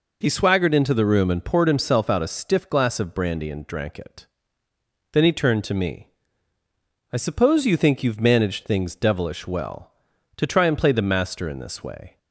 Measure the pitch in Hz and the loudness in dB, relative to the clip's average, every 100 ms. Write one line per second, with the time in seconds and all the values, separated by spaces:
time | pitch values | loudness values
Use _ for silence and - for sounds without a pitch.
0 | _ _ 170 - 185 190 175 151 139 120 | _ _ -4 0 2 4 4 2 2 2
1 | 104 104 92 87 - 175 165 147 - 120 | 4 4 4 0 0 0 2 0 2 0
2 | 107 95 80 - - 190 - 143 127 - | 2 -2 -2 -8 -2 -2 0 -2 0 -2
3 | 92 92 87 82 78 73 73 80 73 - | -6 -2 -2 -2 -6 -8 -10 -8 -8 -12
4 | - - _ _ _ _ _ _ _ _ | -20 -20 _ _ _ _ _ _ _ _
5 | _ 151 165 160 135 110 - 98 87 - | _ 2 2 2 0 0 -2 -2 -4 -6
6 | - _ _ _ _ _ _ _ _ _ | -20 _ _ _ _ _ _ _ _ _
7 | _ 123 - - 254 320 262 170 156 131 | _ -6 -6 2 4 4 2 2 2 2
8 | 127 107 117 120 104 - - 101 90 - | -4 0 4 4 2 -2 -2 -2 -2 -2
9 | 110 92 85 80 - 90 64 50 - _ | 0 0 -4 -6 -6 -6 -6 -12 -18 _
10 | _ _ _ - 156 190 175 151 147 117 | _ _ _ -8 -2 2 2 2 2 2
11 | 98 95 90 - 85 67 58 - 64 50 | 0 0 -2 -6 -8 -8 -12 -12 -14 -14
12 | - _ _ | -20 _ _